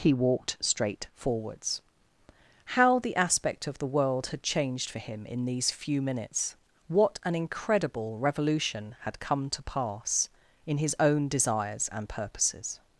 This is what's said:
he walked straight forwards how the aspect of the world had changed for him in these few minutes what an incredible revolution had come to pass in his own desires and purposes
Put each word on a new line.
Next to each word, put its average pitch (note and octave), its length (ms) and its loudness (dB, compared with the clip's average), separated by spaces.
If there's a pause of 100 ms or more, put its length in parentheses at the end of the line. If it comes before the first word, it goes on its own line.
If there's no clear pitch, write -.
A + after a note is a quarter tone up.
he D3+ 120 6
walked B2+ 480 2
straight - 520 -2
forwards - 680 -4 (800)
how B3+ 360 4
the A#3+ 180 -2
aspect - 500 0
of C#3 120 -8
the C3+ 120 -2
world C3+ 360 2
had D3 140 -8
changed C3 480 -2
for A2+ 100 -8
him G#2+ 260 -10
in B2 180 -4
these B2 280 0
few C#3 300 -2
minutes B2+ 540 -4 (300)
what G3+ 380 4
an F3 100 0
incredible D3+ 840 -2
revolution C#3+ 800 0
had - 180 -6
come C#3 320 -2
to - 140 -8
pass - 680 -2 (380)
in D3 100 0
his D3+ 220 0
own D3 280 6
desires A2 640 0
and G#2+ 200 -6
purposes - 680 -4 (220)